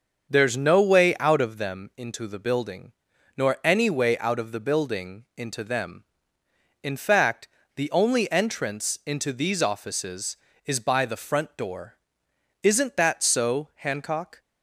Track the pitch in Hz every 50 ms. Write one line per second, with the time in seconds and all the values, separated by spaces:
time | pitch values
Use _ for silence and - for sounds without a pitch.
0 | _ _ _ _ _ _ 135 139 139 127 113 131 139 147 170 196 208 196 190 185
1 | 180 180 - - 135 151 156 147 127 110 110 107 107 95 92 95 98 110 _ -
2 | 123 120 - - 117 101 104 98 98 120 123 123 117 104 92 95 92 113 _ _
3 | _ _ _ _ _ _ _ - 135 135 131 - - 160 185 220 233 226 165 131
4 | 123 117 117 - - 117 120 120 113 113 117 113 107 139 147 156 151 127 113 95
5 | 92 92 95 107 120 _ _ - 120 113 - - 107 104 123 117 98 85 90 95
6 | _ _ _ _ _ _ _ _ _ _ _ _ _ _ _ _ - 143 139 131
7 | - - 208 196 147 117 117 _ - _ _ _ _ _ _ - 143 147 - 170
8 | 208 233 254 247 208 - 160 180 214 226 - - 139 107 104 107 - - - -
9 | _ 147 147 147 - 143 127 120 147 185 202 175 156 104 104 - - 101 - -
10 | - 95 90 92 104 - - _ _ _ _ _ _ - 139 127 107 - 127 131
11 | 131 117 110 - - - 147 147 156 - _ - 120 95 90 90 87 107 _ _
12 | _ _ _ _ _ _ _ _ _ _ _ _ - 196 214 233 285 247 _ -
13 | 170 165 - _ - - - 131 117 120 127 143 151 _ _ _ - 147 135 147
14 | 139 - 156 156 180 _ - _ _ _ _ _